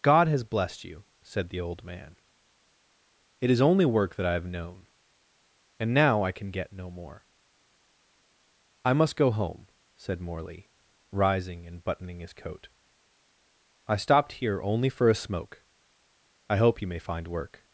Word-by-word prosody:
"God 155 +4 +8
has 145 -5 +1
blessed 110 - -3
you," - - -16 0.2
said 90 -3 -5
the 90 0 -6
old 85 0 -8
man. 90 0 -15 1.2
"It 125 - +2
is 125 0 +4
only 175 +6 +6
work 110 - +2
that 95 - -3
I 90 - +1
have 85 0 -3
known. 90 +2 -10 0.9
And 115 +2 0
now 140 -8 +6
I 95 - 0
can 100 0 -11
get 95 0 -6
no 90 -2 -13
more." 90 0 -16 1.6
"I 125 - +5
must 155 +1 +3
go 135 -5 +5
home," 105 -6 -5 0.3
said 90 -2 -7
Morley, 85 -2 -11 0.4
rising 95 -3 0
and 85 0 -16
buttoning 90 -1 -7
his 85 - -14
coat. - - -14 1.2
"I 105 -1 +1
stopped 145 +7 +4
here 105 -7 -3
only 110 +7 +1
for 125 -3 +4
a 110 - +5
smoke. - - -8 0.8
I 105 - +2
hope 115 -1 +4
you 100 - -5
may 85 -1 -7
find 85 0 -7
work." 85 -1 -9
100 Hz, 160 wpm, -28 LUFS, 90-120 Hz, 1.6 s, God